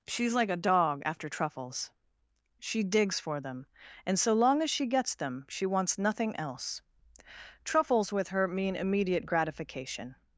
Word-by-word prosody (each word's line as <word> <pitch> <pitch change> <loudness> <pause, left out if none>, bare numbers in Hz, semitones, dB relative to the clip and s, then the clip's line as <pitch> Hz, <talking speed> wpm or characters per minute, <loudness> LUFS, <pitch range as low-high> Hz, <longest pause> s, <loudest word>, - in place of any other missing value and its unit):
She's 240 -1 0
like 240 -4 +3
a 175 -1 -3
dog 165 -6 +4
after 155 0 -4
truffles; 130 -5 -5 0.7
she 220 -1 -2
digs 200 -1 +2
for 150 -2 -5
them, 130 0 -10 0.4
and 185 +1 +1
so 220 +5 +5
long 255 +7 +5
as 315 -2 +1
she 280 - +1
gets 260 0 +1
them 135 -3 -6
she 195 - -3
wants 190 0 +1
nothing 215 +2 0
else. - - -6 0.8
Truffles 250 -10 +3
with 195 -3 -1
her 190 0 +2
mean 190 0 -2
immediate 190 -1 +1
gratification. 150 -6 -3
190 Hz, 155 wpm, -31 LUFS, 155-220 Hz, 0.8 s, so